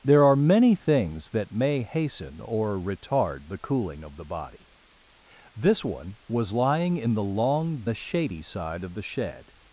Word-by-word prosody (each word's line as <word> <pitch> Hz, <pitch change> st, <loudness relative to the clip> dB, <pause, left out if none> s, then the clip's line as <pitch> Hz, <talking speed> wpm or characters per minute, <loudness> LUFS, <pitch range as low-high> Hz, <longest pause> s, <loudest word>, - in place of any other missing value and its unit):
There 145 Hz, +1 st, +8 dB
are 140 Hz, 0 st, +8 dB
many 195 Hz, -, +7 dB
things 95 Hz, -, 0 dB
that 105 Hz, -1 st, -3 dB
may 130 Hz, +5 st, +1 dB
hasten 150 Hz, +6 st, -5 dB
or 110 Hz, -3 st, -2 dB
retard 85 Hz, -6 st, -2 dB
the 95 Hz, -, -8 dB
cooling 95 Hz, -, -3 dB
of 75 Hz, -2 st, -16 dB
the -, -, -13 dB
body. -, -, -10 dB, 0.8 s
This -, -, +2 dB
one 95 Hz, +7 st, -7 dB
was 115 Hz, -3 st, -2 dB
lying 150 Hz, +9 st, +2 dB
in 115 Hz, -4 st, 0 dB
the 110 Hz, -1 st, 0 dB
long 130 Hz, +7 st, -1 dB
the 115 Hz, -, 0 dB
shady 105 Hz, -, -3 dB
side 85 Hz, +1 st, -7 dB
of 90 Hz, -2 st, -9 dB
the -, -, -7 dB
shed. -, -, -7 dB
115 Hz, 165 wpm, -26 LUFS, 95-145 Hz, 0.8 s, There